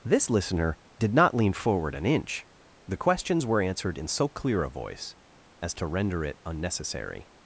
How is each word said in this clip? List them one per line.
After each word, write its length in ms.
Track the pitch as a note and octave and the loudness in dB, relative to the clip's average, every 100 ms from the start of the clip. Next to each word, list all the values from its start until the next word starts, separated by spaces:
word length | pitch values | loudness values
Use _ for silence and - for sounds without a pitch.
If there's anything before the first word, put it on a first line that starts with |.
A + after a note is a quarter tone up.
This 280 | A2+ A#3 - | 4 2 4
listener 480 | A2 - F2 E2 D#2 - - | 2 2 2 2 -2 -12 -2
did 160 | A2 | 2
not 220 | B2 F3 | 6 6
lean 180 | A#2+ G#2 | 6 2
forward 400 | F2+ A#2 F#2+ D#2 | 2 0 0 0
an 140 | C#2 F#2 | -2 2
inch; 400 | C#3+ - - - - - - - | 0 0 -10 -12 -20 -20 -20 -8
the 100 | F#2+ | 0
questions 480 | - F3+ - E3+ | 0 0 0 0
were 160 | B2 A2 | 2 2
answered 380 | F#2 F#2 F#2+ D2 | 2 -2 -4 -4
in 80 | D#2+ | -6
so 200 | - C#3+ | -2 -2
clear 360 | - C3+ G2+ | -2 0 0
a 60 | C#2 | 0
voice 460 | B1+ G#1+ G1+ - - - - - - | -4 -10 -10 -14 -16 -20 -20 -20 -10
as 160 | F2 | -8
to 100 | - | -4
render 400 | E2+ F2 G2+ F2 | -2 0 0 0
it 140 | D2+ - | -4 -6
unnecessary. 880 | E2 D#2+ F2+ - D2 C2+ G1+ G1+ - - | -8 -6 -4 -6 -6 -8 -8 -10 -16 -20